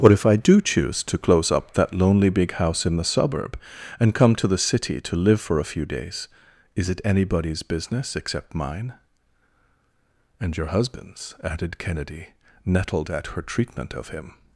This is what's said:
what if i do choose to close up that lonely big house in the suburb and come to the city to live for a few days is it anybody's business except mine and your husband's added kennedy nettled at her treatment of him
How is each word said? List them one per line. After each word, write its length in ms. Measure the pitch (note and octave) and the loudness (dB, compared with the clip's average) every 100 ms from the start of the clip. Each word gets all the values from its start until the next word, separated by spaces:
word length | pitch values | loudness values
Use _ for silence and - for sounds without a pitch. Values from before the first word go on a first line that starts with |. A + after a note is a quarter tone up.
what 100 | A2 | 8
if 140 | G2+ | 8
i 100 | A2+ | 6
do 260 | G#2+ C#3 G3+ | 4 6 6
choose 420 | - - C2+ - | 6 0 0 -4
to 140 | - F2+ | -4 -2
close 320 | - E2+ D#2 | 4 4 4
up 240 | C#2+ - | -2 0
that 180 | - E2 | 0 0
lonely 360 | F2+ F#2 G2+ G2 | 2 4 6 4
big 240 | F#2 F2+ | 2 -2
house 340 | - E2+ E2 E2+ | 0 -2 0 -2
in 100 | E2+ | -2
the 60 | |
suburb 520 | E2 - C#3+ C#3+ - - - - - - | -2 0 0 -2 -6 -12 -14 -18 -18 0
and 160 | A2+ | 0
come 200 | - A#2+ A2+ | 6 4 4
to 100 | G2 | 2
the 100 | F#2+ | 0
city 420 | - A#2+ - C#2 | 0 -2 -2 -8
to 160 | - | -4
live 240 | F2 G2 G#2+ | 0 2 2
for 200 | - D#2+ | 2 -2
a 40 | |
few 220 | D2+ - | -2 -6
days 420 | D2 C#2 E2+ - - _ _ _ _ | -6 -6 -8 -12 -14 _ _ _ _
is 140 | - F2+ | -6 -4
it 120 | F2+ | -2
anybody's 600 | G#2 G2 F#2+ F2+ E2 D#2 | 0 2 2 -2 -2 -8
business 520 | - E2 - A#2+ C3+ - | -6 -6 -4 -6 -6 -8
except 400 | - D2+ - E2 | -8 -10 -8 -8
mine 380 | C#2 D#2+ B2 - _ _ _ _ _ _ _ _ _ _ _ _ _ _ | -6 -8 -10 -14 _ _ _ _ _ _ _ _ _ _ _ _ _ _
and 160 | F2+ D#2+ | -6 -4
your 120 | |
husband's 720 | D#2+ F#2+ B2 - - - - - | -2 -2 -2 -8 -20 -18 -20 -10
added 360 | - D#2+ E2+ - | -8 -6 -8 -8
kennedy 480 | - D#2+ C#2+ D#2+ - _ _ _ | -6 -6 -8 -14 -18 _ _ _
nettled 460 | - F2+ F#2+ E2+ D#2 | -2 -2 0 -4 -4
at 200 | D#2 - | -8 -8
her 120 | - | -12
treatment 540 | - - A#2+ - B1+ | -6 -4 -4 -6 -10
of 140 | B1 - | -12 -12
him 260 | D#2 - - _ | -14 -14 -20 _